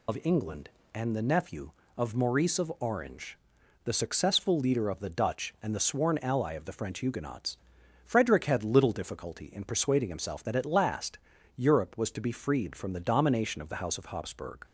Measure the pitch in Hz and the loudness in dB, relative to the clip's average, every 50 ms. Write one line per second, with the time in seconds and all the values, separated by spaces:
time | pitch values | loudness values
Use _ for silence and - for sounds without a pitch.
0 | _ - 104 120 - 160 180 151 101 80 76 73 67 - _ _ _ _ - 110 | _ -6 -6 -2 0 2 2 2 2 -2 -8 -10 -12 -16 _ _ _ _ -8 -4
1 | 117 117 110 110 110 123 151 180 165 - - 76 67 - _ _ _ _ _ - | -2 -2 -2 0 2 2 2 2 2 -2 -10 -10 -10 -12 _ _ _ _ _ -4
2 | 120 113 104 123 127 120 123 139 165 175 - - 175 160 160 _ 123 117 110 90 | -4 -2 0 0 0 2 2 2 2 2 0 -2 -4 -4 -6 _ -4 -4 -4 -4
3 | 71 67 65 - - - - _ _ _ _ _ _ _ _ _ _ - 113 - | -6 -10 -12 -14 -14 -16 -16 _ _ _ _ _ _ _ _ _ _ -4 -2 -2
4 | 117 - - - - 180 - - - 202 180 151 127 127 127 120 107 104 95 - | -2 -2 -2 0 0 2 2 2 2 2 2 2 4 2 2 2 0 0 -2 -4
5 | 101 95 85 - 110 90 - - - - - _ - 107 107 101 - - - 135 | -6 -6 0 0 0 0 0 -4 -10 -10 -10 _ -6 -4 -2 0 -2 -2 0 0
6 | 151 165 160 147 127 127 135 135 101 78 80 78 76 - 90 - 110 95 87 - | 0 2 0 0 0 0 0 0 0 -2 -6 -8 -8 -10 -8 -6 -6 -6 -6 -2
7 | 127 131 123 104 78 69 62 - - - - _ - - - - - - - - | -4 -2 -2 -2 -6 -6 -10 -8 -8 -10 -10 _ -20 -20 -20 -20 -20 -20 -20 -20
8 | - - - 240 254 240 220 175 - 147 139 113 107 107 117 135 131 120 101 107 | -12 4 6 6 8 8 4 4 4 2 2 2 2 6 8 8 8 8 2 -2
9 | 92 - - - - 87 80 - 78 - - 101 98 - - - - - 139 143 | -6 -6 -8 -10 -8 -10 -10 -10 -14 -12 -10 -12 -8 -4 -4 -2 2 2 2 2
10 | 123 92 80 80 - - 76 - - 113 110 131 127 147 160 196 185 120 76 - | 2 0 -4 -6 -6 -6 -6 -6 -6 -2 -2 -2 -2 2 2 4 4 2 0 -4
11 | - - - - _ _ _ _ - _ _ - 123 143 151 123 92 - - - | -8 -10 -12 -14 _ _ _ _ -20 _ _ 0 4 6 6 6 4 0 -2 -2
12 | 113 - _ 113 107 120 117 - - - 143 135 101 82 - - - 98 92 90 | -2 -2 _ -4 -4 -4 -4 -2 -2 0 0 0 0 -4 -6 -8 -6 -6 -6 -2
13 | 85 110 113 127 151 151 127 113 110 - - - 76 78 - - 92 87 - - | 0 2 2 4 4 4 2 2 0 -2 -4 -8 -8 -8 -6 -6 -4 -4 -6 -6
14 | - - - 85 76 - - - 65 65 65 64 - _ | -8 -8 -8 -8 -8 -8 -12 -12 -12 -12 -12 -14 -18 _